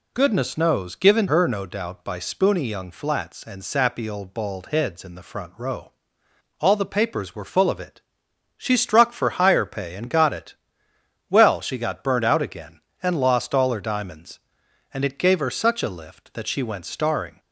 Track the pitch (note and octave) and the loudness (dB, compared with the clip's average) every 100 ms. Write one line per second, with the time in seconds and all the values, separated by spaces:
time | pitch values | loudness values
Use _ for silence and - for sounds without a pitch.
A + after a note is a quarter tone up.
0 | _ - C4+ G3+ B2+ - E3 A#2+ F2+ - | _ 0 2 2 -2 0 2 2 -2 4
1 | F#3 G#3+ G3+ D#3 E3 G#2 F#2+ G2 F2+ G2+ | 4 4 2 2 2 -2 -4 -6 -8 -8
2 | - F2+ - - G3 F#3+ B2+ G2+ F#2 - | -8 -8 -8 0 0 2 -2 -6 -8 -8
3 | D3 C3+ E2 - - F#2+ - D3 B2+ - | -4 -4 -4 -12 -14 -12 -4 0 0 0
4 | A2 G#2 F#2+ - G#2 F#2+ - D#3 B2+ E2 | -6 -6 -6 -4 -4 -6 -2 -2 -2 -6
5 | F2+ F2+ - G#2 F2 E2+ B2 G2+ - _ | -14 -14 -10 -10 -10 -8 -6 -6 -10 _
6 | _ _ _ _ _ _ E3+ G3+ F#3+ G3 | _ _ _ _ _ _ 2 2 0 0
7 | A3+ A2+ F#2+ G#2+ G2 F3+ F#3+ F#2 F2 _ | 0 -2 -6 -10 0 2 2 0 -8 _
8 | _ _ _ _ _ _ - B3+ - A3 | _ _ _ _ _ _ 0 0 6 6
9 | A#3 - A#2+ - F#3+ D#3 G#2 - F2 F#2 | 6 2 -2 4 4 4 0 -6 -8 -8
10 | A#2 D#3+ D#3 F2 - - _ _ _ _ | -2 2 2 0 -10 -20 _ _ _ _
11 | _ _ _ G3 G3 F2+ - B2+ A2 F#2 | _ _ _ 6 6 4 -4 -4 -4 -4
12 | C3+ B2+ A2+ D#3 B2 F2 D#2 E2 _ _ | -2 0 2 2 0 -8 -14 -20 _ _
13 | F3+ E3+ C3 B2 - C#3 C3 A2 G#2+ G#2 | -4 0 2 2 0 0 0 -2 -4 -4
14 | F#2+ D#2+ E2 - _ _ _ _ _ C3+ | -6 -12 -18 -20 _ _ _ _ _ -4
15 | C3+ - F3+ F#3 C3 - A#3 A3+ A2+ F2 | -4 0 2 2 0 0 0 0 -6 -6
16 | D#2 - _ - A2 - A#2 G2 - - | -12 -18 _ -10 -6 -4 -4 -6 -8 -4
17 | D#3 C#3 F2 - _ | -2 -2 -6 -12 _